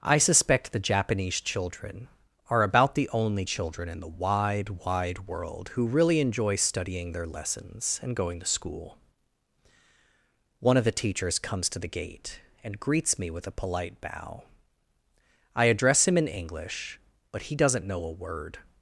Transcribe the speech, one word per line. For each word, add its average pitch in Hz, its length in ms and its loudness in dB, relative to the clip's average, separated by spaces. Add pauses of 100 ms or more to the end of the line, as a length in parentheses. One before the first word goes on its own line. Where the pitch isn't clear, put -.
I 147 140 6
suspect - 540 4
the 113 80 -2
Japanese 98 600 0
children - 640 -6 (420)
are 117 140 4
about 123 320 6
the 147 180 0
only 107 320 0
children 85 460 -4
in 85 100 -8
the 82 80 -10
wide, 101 640 0 (160)
wide 92 420 -2
world 82 460 -8
who 120 140 2
really 160 320 6
enjoy 113 340 2
studying 90 600 -2
their 85 120 -4
lessons 82 800 -6
and 123 120 -4
going 87 240 -2
to 82 60 -12
school. - 540 -6 (1600)
One 127 180 6
of 117 60 4
the 110 80 4
teachers 92 480 -2
comes - 300 -4
to - 100 -6
the 98 80 -6
gate - 540 -10 (220)
and 101 160 -8
greets 156 380 0
me 85 140 -4
with 87 160 -8
a 95 40 -8
polite 90 480 -4
bow. - 440 -10 (1120)
I 120 100 4
address 127 420 6
him 180 80 4
in 160 120 4
English, 85 720 -8 (320)
but 104 120 -6
he 151 120 -6
doesn't 131 320 2
know 87 160 -2
a 82 80 -6
word. 82 480 -8 (220)